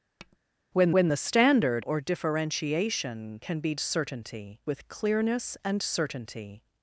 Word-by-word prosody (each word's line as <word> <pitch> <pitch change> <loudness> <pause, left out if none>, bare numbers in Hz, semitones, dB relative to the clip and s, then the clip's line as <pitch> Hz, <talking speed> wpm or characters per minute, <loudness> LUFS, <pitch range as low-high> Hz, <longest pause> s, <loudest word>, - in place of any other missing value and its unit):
When 180 -3 +5
when 180 -1 +5
the 145 - +1
standard 230 - +4
or 155 +5 -2
differentiation 155 - -2
can 165 +3 -5
be 155 0 -2
certainty 115 - -4
with 145 -2 -6
clearness 220 +3 -1
and 195 +1 -1
certainty. 115 - -4
155 Hz, 115 wpm, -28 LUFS, 120-185 Hz, -, When